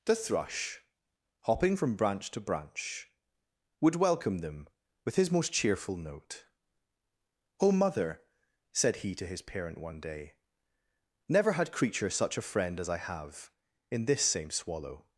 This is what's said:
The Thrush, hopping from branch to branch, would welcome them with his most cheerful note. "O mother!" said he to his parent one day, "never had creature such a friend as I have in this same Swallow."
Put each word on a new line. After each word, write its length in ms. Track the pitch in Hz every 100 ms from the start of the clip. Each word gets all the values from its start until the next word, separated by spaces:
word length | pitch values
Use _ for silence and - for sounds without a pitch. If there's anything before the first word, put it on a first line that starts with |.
The 100 | -
Thrush, 640 | 220 - 92 73 - - - _ _ _ _ _ _
hopping 360 | - 113 185
from 220 | 190 143 101
branch 340 | 107 98 -
to 80 | 117
branch, 720 | 104 80 76 - - - - _ _ _ _ _ _ _
would 160 | 156 170
welcome 400 | 185 170 110 92
them 320 | 82 76 73 _ _ _
with 140 | - -
his 120 | 185
most 220 | 170 156
cheerful 460 | - 110 95 - 90
note. 480 | 80 - _ - _ _ _ _ _ _ _ _ _ _ _ _
"O 140 | 196
mother!" 500 | 190 196 117 82 80 _ _ _ _ _
said 260 | - 123 -
he 160 | 101
to 120 | 90 92
his 140 | 90
parent 360 | - 101 85 80
one 220 | 80 80
day, 360 | 80 76 76 _ _ _ _ _ _ _ _ _ -
"never 240 | 180 214
had 220 | 160 139
creature 360 | - 120 - 98
such 280 | - 110 -
a 40 |
friend 380 | - 107 90 87
as 80 | 87
I 80 |
have 560 | 85 - 85 73 - - _ _ _ _
in 140 | 120
this 200 | 113 139
same 260 | - 90 80
Swallow." 540 | - - 80 69 71 _